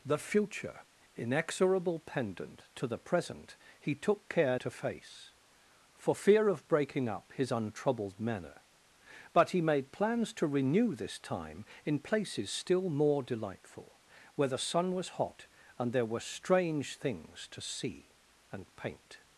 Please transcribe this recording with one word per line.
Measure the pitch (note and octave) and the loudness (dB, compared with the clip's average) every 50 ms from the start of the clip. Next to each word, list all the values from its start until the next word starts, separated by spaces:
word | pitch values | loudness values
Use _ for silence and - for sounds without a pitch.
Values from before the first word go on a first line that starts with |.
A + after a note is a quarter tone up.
| _ | _
The | B2+ D3 | 0 -2
future, | D3+ - - - G#3 G#3 G3+ - - - - - - - _ _ _ - _ _ | -2 -2 0 2 2 2 2 -4 -8 -8 -10 -10 -12 -20 _ _ _ -20 _ _
inexorable | - A#2 A#2 C3 D#3 D#3+ - - - F#3+ F#3 F#3+ F#3+ F3 F#3 E3+ D#3+ | -6 -2 0 0 0 0 -2 0 2 2 4 4 2 0 -2 -4 -4
pendant | - - - D3+ A#2+ G2+ F2 - D2+ C2+ D2 - - - _ | -8 -6 -4 -4 -4 -4 -6 -8 -10 -12 -12 -20 -20 -20 _
to | - - | -6 -4
the | A#2 A2+ | -4 -4
present | G#2 - - - F3 - - B2+ - - - - - - - - - | -6 -2 0 0 0 0 -2 -12 -14 -14 -20 -20 -20 -20 -20 -20 -8
he | - D#3+ C#3 | -6 -6 -6
took | - - - G#3 G3+ - _ | -2 0 0 0 0 -4 _
care | - E3+ D#3 B2+ B2+ B2+ | 2 4 4 4 2 0
to | - B2+ | -2 -6
face, | - - - B2+ F2+ C2+ - - - - - - - _ _ _ _ _ _ _ - - - _ _ | -8 -4 -6 -6 -6 -6 -14 -18 -18 -18 -20 -20 -20 _ _ _ _ _ _ _ -20 -20 -20 _ _
for | - - - D3 | -2 0 0 0
fear | - - G3+ G#3 A3 G#3+ | 4 6 8 8 8 8
of | G#3 F#3 C#3 - - | 4 2 0 0 2
breaking | E3 D3+ C#3+ - - C#3+ B2+ A2+ | 2 2 2 0 0 0 0 0
up | G2+ F2 - _ - | -2 -4 -8 _ -2
his | - C3+ B2 | -2 0 0
untroubled | B2+ A#2 A2 G#2+ - - - D3 B2+ A2+ G#2 G2 F#2+ G2 | 2 -2 -2 -4 -6 -2 0 0 0 0 -4 -6 -6 -4
manner; | G#2+ A#2 A2+ G2 E2 C#2+ - - _ _ _ _ _ _ _ _ _ - - - - - _ | -4 -2 -2 -4 -6 -12 -16 -20 _ _ _ _ _ _ _ _ _ -20 -20 -20 -20 2 _
but | F3 D#3+ - | 4 4 6
he | - F3+ | 2 2
made | D#3+ D#3+ D3+ C#3+ C3 - | 2 4 2 2 0 -4
plans | - - G3 A3 A#3 A#3 A3 - - | -4 -2 0 0 2 0 -2 -4 -2
to | - F3+ D3+ C#3 | -2 -2 2 2
renew | C#3 C3+ C3 D3+ G#3 B3 A3+ D3 | 2 2 4 4 4 4 4 0
this | G#2+ G2 F2 - - | -4 -6 -8 -8 -10
time | - - B2 F#2 D#2+ D#2 D#2 G#2 A2 - - - - | -6 -6 -6 -6 -6 -8 -12 -14 -16 -16 -18 -8 -2
in | D#3+ D3+ C3+ | -2 -2 -2
places | - - A3 A3 F#3+ - - - G#2 - - | 0 0 -2 0 0 -2 -4 -6 -6 -4 -6
still | - - - F3+ F#3 F#3+ F#3 | -8 0 2 2 2 2 0
more | D3 C#3+ D3+ D3 D3 C#3+ | 2 4 4 4 4 2
delightful, | B2+ - B2+ A2 A2 G2 F#2 - - - - G#2 F2+ - - _ _ _ - - - - _ | 0 -2 -4 -4 -4 -6 -8 -12 -18 -18 -18 -18 -18 -18 -20 _ _ _ -20 -20 -20 -10 _
where | - C#3+ | 0 2
the | B2+ C3+ | 2 2
sun | B2+ - - - F3 F3+ F#3 F3+ | -2 -4 0 2 2 2 2 0
was | F#3 F3 - - - | -2 -4 -6 -2 -2
hot | C3 - - - - - - - - - - | -2 -2 -2 -14 -20 -20 -20 -20 -20 -20 -6
and | - B2 A#2+ | -2 -2 2
there | A#2 B2+ A#2 | 2 2 2
were | G#2+ A#2 A2 - | 2 -2 -4 -6
strange | - - - - - F#3 F#3 F3+ E3 D#3 D3 B2 - - | -8 -12 -10 2 4 4 4 4 2 -2 -2 -4 -6 -8
things | - - C#3+ G#2+ E2 D2+ - - - - - | -4 -4 -4 -4 -4 -10 -16 -16 -16 -16 -14
to | - - | -14 -12
see | - - - - - - D2+ C#2 - - - _ _ _ _ _ _ _ - | -10 -10 -8 -6 -6 -8 -8 -10 -18 -20 -20 _ _ _ _ _ _ _ -14
and | G2 F2+ - _ | -14 -14 -16 _
paint. | - - A2 D2 - _ _ - - - _ _ | -8 -8 -8 -8 -8 _ _ -20 -20 -20 _ _